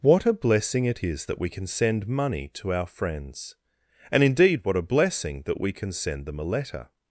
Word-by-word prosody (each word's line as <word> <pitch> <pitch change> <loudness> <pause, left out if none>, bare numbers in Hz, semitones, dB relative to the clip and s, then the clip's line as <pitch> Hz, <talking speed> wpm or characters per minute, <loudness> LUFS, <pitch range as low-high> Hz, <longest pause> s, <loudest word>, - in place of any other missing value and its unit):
"What 175 - +6
a 230 - +5
blessing 125 - +2
it 120 -3 -2
is 85 -6 -4
that - - -6
we 90 - -2
can 95 +2 -9
send 110 +2 0
money 125 - -2
to 95 -2 -4
our 90 0 -2
friends; 75 -7 -7 0.6
and 135 - +6
indeed 165 +5 +6
what 95 - +1
a 90 - +2
blessing 85 - 0
that - - -3
we 100 - -1
can 100 0 -8
send 70 -5 -4
them 75 0 -9
a - - -6
letter. 130 - -5
100 Hz, 210 wpm, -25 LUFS, 85-135 Hz, 0.6 s, What